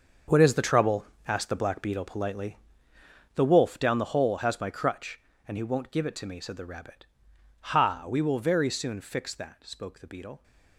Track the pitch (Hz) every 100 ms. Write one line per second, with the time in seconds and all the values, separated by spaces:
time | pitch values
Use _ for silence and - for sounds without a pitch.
0 | _ _ - 151 156 127 - 123 110 104
1 | - _ - 104 - 101 104 95 104 98
2 | 92 104 101 101 101 - - _ _ -
3 | - - _ - 135 170 117 - 123 120
4 | 107 147 127 98 117 113 98 - 139 -
5 | - - _ _ - 104 113 131 131 156
6 | 151 - 101 87 - 92 87 85 - -
7 | - _ - - - _ - 156 113 85
8 | 85 131 151 131 127 175 135 - 135 104
9 | - 131 - - 82 - - - 120 -
10 | 87 90 95 143 _ _ _